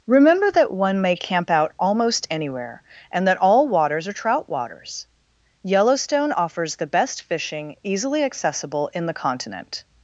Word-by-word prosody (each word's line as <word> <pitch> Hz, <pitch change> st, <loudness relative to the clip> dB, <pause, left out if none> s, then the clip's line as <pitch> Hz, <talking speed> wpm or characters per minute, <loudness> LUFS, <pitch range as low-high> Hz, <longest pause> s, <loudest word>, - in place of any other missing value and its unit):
Remember 320 Hz, -, +6 dB
that 340 Hz, -5 st, +3 dB
one 195 Hz, 0 st, 0 dB
may 185 Hz, -2 st, +2 dB
camp 175 Hz, -1 st, -2 dB
out 155 Hz, -1 st, +2 dB
almost 225 Hz, +5 st, +1 dB
anywhere, 130 Hz, -7 st, -6 dB, 0.3 s
and 180 Hz, +1 st, -1 dB
that 185 Hz, 0 st, +4 dB
all 225 Hz, +10 st, +5 dB
waters 155 Hz, -, 0 dB
are 205 Hz, -, -6 dB
trout 230 Hz, +8 st, -2 dB
waters. -, -, -8 dB, 0.6 s
Yellowstone 260 Hz, +9 st, +2 dB
offers 170 Hz, -2 st, -2 dB
the 165 Hz, -, -5 dB
best 245 Hz, -, -1 dB
fishing 150 Hz, -2 st, -6 dB
easily 270 Hz, +10 st, -1 dB
accessible 155 Hz, -, -3 dB
in 170 Hz, -2 st, -4 dB
the 165 Hz, -, -4 dB
continent. 125 Hz, -3 st, -6 dB
185 Hz, 150 wpm, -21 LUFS, 160-245 Hz, 0.6 s, Remember